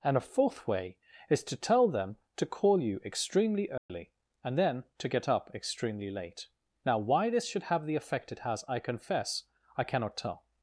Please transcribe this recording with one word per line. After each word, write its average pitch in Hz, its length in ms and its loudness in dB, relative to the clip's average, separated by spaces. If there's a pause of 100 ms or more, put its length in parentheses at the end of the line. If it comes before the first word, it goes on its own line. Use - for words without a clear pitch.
And 139 140 4
a 123 40 4
fourth - 460 0
way 92 300 -2 (320)
is 147 140 4
to - 120 -6
tell 247 320 4
them 104 300 -2 (200)
to - 80 2
call 202 360 4
you 101 240 0
extremely 202 640 0
early, - 420 -8 (320)
and 127 140 -2
then 147 280 2 (120)
to - 120 -4
get 123 200 0
up 113 240 0
extremely 104 560 -4
late. 92 380 -8 (400)
Now 120 120 4
why 147 320 2
this 233 180 0
should - 160 -4
have 165 200 0
the 151 120 -2
effect - 340 -4
it 127 100 -10
has 113 280 -4
I 127 100 -2
confess - 680 -4 (320)
I 135 60 -2
cannot 117 340 -2
tell. - 280 -8 (180)